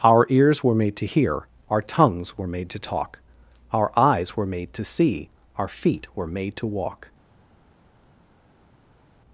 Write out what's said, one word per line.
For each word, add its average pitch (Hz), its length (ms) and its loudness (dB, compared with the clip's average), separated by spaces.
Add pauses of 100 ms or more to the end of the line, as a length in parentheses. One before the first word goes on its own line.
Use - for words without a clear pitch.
"Our 117 260 6
ears 139 340 4
were 123 100 2
made 110 220 0
to - 100 -4
hear, 98 460 0 (200)
Our 107 120 0
tongues 90 560 0
were 95 100 -6
made 90 220 -6
to - 100 -10
talk, - 400 -6 (540)
Our 110 240 2
eyes 120 400 2
were 101 100 -4
made 87 280 -8
to 107 100 -6
see, 117 440 0 (280)
Our 98 100 -4
feet 101 480 -4
were 87 120 -6
made 95 300 -6
to 113 100 -6
walk." 101 420 -8 (2250)